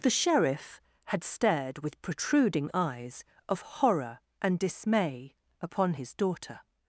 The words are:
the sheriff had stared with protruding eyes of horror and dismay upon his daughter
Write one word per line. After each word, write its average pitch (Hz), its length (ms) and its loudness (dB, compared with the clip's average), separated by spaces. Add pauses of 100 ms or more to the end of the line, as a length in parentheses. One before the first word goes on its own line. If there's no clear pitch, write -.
the 254 80 4
sheriff 208 720 2 (260)
had - 180 -2
stared 143 560 0
with 147 240 -6
protruding 185 720 2
eyes 123 500 -4 (240)
of - 140 -2 (180)
horror 143 380 2 (240)
and 185 160 2
dismay 175 760 -2 (240)
upon 180 360 0
his 131 200 -6
daughter 180 460 -4 (300)